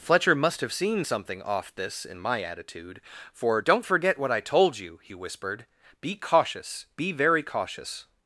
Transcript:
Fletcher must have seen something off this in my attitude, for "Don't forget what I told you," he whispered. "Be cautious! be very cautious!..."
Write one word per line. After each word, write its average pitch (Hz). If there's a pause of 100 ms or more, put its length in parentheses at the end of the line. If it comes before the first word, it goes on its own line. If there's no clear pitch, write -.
Fletcher 175
must 151
have 123
seen 202
something 98
off 98
this -
in 90
my 110
attitude, 85 (320)
for 113
"Don't 180
forget 180
what 135
I 110
told 151
you," 85
he 101
whispered. 95 (380)
"Be 147
cautious! - (120)
be 180
very 151
cautious!..." - (180)